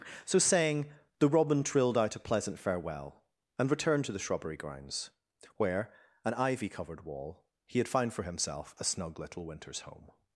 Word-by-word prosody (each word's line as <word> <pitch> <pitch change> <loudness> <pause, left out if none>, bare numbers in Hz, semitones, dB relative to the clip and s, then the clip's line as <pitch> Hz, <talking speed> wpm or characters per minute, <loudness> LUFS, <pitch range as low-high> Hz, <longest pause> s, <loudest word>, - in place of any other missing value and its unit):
So 190 - +5
saying, 155 -6 +5 0.3
the 150 - +7
Robin 150 -2 +5
trilled 130 -4 +3
out 110 -2 +3
a - - -10
pleasant - - -2
farewell, 80 -6 -5 0.4
and 125 +2 +3
returned 150 -1 +3
to - - -4
the 100 - -6
shrubbery 80 -4 -3
grounds, 70 -2 -7 0.5
where, - - 0 0.3
an 110 - +1
ivy 130 -4 0
covered - - -11
wall, 70 0 -11 0.2
he 125 - -1
had 120 - +1
found 125 -4 +1
for 110 - -4
himself 85 -5 -4
a - - -7
snug 80 -1 -1
little 80 +3 -10
winter's 80 -1 -9
home. - - -18
115 Hz, 175 wpm, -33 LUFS, -, 0.5 s, the